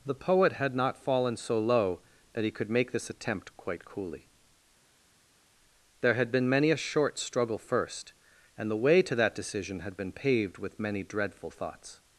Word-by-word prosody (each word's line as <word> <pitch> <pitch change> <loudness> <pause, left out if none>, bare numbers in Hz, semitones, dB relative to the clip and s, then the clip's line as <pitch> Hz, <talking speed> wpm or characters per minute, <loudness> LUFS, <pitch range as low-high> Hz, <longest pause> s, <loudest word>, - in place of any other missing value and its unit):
The 140 0 -4
poet 185 +8 +4
had 140 -1 -1
not 130 +1 0
fallen 125 -3 +1
so 115 +2 -1
low 110 -6 +2 0.3
that 115 - -3
he 110 - +1
could 110 0 -6
make 125 +1 +2
this - - -4
attempt - - -6
quite - - -8
coolly. - - -10 1.7
There - - +4
had 125 -2 +1
been 130 -1 +3
many 145 +4 +5
a - - +4
short 145 +2 0
struggle 120 -4 -1
first, - - -3 0.4
and 110 - -4
the 110 0 -2
way 185 +2 +8
to 140 - -3
that 115 -2 +3
decision 100 -2 -6
had 95 +1 -10
been 95 -2 -7
paved 110 -8 0
with 95 +2 -10
many 105 -2 -3
dreadful 100 -4 -5
thoughts. - - -11
120 Hz, 175 wpm, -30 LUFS, 105-130 Hz, 1.7 s, way